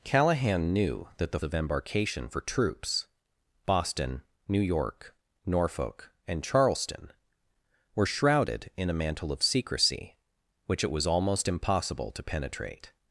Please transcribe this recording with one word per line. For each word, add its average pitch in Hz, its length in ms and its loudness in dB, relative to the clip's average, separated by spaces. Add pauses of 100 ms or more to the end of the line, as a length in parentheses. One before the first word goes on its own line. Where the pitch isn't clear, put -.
Callahan 127 680 4
knew 92 340 0 (100)
that 82 140 0
the 78 120 -2
of 76 120 -4
embarkation 76 760 -2
for - 120 -6
troops - 680 -2 (580)
Boston, 76 580 -2 (260)
New 101 120 2
York, 82 540 -2 (300)
Norfolk, 85 680 -2 (160)
and 82 160 -4
Charleston - 680 0 (800)
were 101 120 4
shrouded 143 680 2
in 90 140 0
a - 20 0
mantle 78 400 -2
of 67 100 -2
secrecy - 760 0 (500)
which 98 180 0
it 69 60 0
was 78 160 0
almost 92 420 2
impossible 82 640 -2
to - 120 -12
penetrate. - 680 -8 (180)